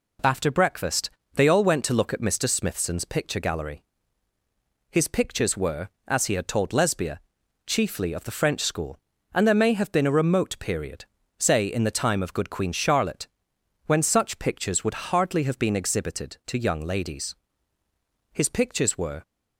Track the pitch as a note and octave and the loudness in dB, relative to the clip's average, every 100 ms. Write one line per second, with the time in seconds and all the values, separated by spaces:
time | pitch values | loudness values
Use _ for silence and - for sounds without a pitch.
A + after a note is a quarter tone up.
0 | _ _ C3+ C3 D3+ C3+ F3+ - E2+ - | _ _ 0 2 0 2 2 0 -4 -4
1 | - _ _ - C#3+ F#3 G3 D3+ - A#2+ | -6 _ _ 2 4 6 4 2 2 0
2 | G2+ - A2 - B2+ - F2 - - E2+ | 0 0 -2 0 -2 0 -2 -4 -4 -4
3 | - - - G2 F2 E2 D2+ D2 _ _ | -4 -6 -4 -4 -2 -4 -6 -12 _ _
4 | _ _ _ _ _ _ _ _ _ F3 | _ _ _ _ _ _ _ _ _ 0
5 | D#3 - A#3+ - A2+ - F2+ D2+ G2 _ | 0 -2 -2 0 0 0 -2 -2 -10 _
6 | - B2+ - F#2 - A2 F#2+ A#2+ E3+ - | -4 -2 0 -2 -2 -2 0 0 0 0
7 | E2+ C#2 _ _ _ _ - - G#3+ - | -6 -6 _ _ _ _ -4 0 0 -2
8 | F2+ D#2 - - D3+ - - - C#2+ - | -4 -4 -8 0 0 0 -4 -4 -8 -12
9 | _ _ _ F3 A3 G#3 A3+ G#3 G#3 D#3 | _ _ _ 2 4 4 4 2 0 2
10 | C#3 D3 D#3+ F#3 E3 - - E2 C#2+ C#2 | 4 4 4 2 0 -6 -4 -4 -6 -12
11 | - _ _ _ - C3 G2+ A#2+ A2 - | -20 _ _ _ 2 4 2 2 0 2
12 | B2 G2+ F#2 - G2+ - F#2 E2+ - C#3+ | 0 0 0 -4 -6 -2 -2 0 2 2
13 | F#2+ - - _ _ _ _ _ - D#3 | 0 -6 -16 _ _ _ _ _ 0 0
14 | D#3 A3+ - - - - - F2+ A2 - | 4 2 0 -4 -4 -2 -4 -2 -2 -6
15 | - F3+ F#3 E3+ C3+ C3 A2+ G2+ F#2 G#2+ | -2 0 2 0 -2 0 0 0 0 -2
16 | E2+ - C#2+ - - B2+ A2+ D#2+ D#2+ G2 | -4 -8 -12 -12 -8 -2 0 -2 -2 -4
17 | E2 C#2 - - _ _ _ _ _ _ | -4 -6 -10 -12 _ _ _ _ _ _
18 | _ _ _ - - - B3 - B2+ - | _ _ _ -4 -2 0 -2 0 -2 0
19 | E2 D2 - _ _ | -6 -6 -14 _ _